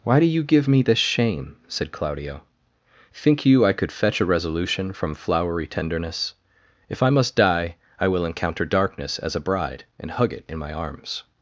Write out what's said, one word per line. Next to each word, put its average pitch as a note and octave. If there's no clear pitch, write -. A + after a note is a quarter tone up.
"Why B2+
do E3
you D#3+
give D3
me C3+
this A#2
shame?" D2+
said -
Claudio. C#2+
"Think D3
you C3
I G2
could F#2+
fetch -
a F2
resolution F2
from D#2
flowery E2+
tenderness? E2
If -
I C3
must C#3
die, E2+
I F#2+
will F2+
encounter E2
darkness F#2+
as -
a E2
bride E2
and -
hug A#2+
it -
in D#2+
my D2
arms." -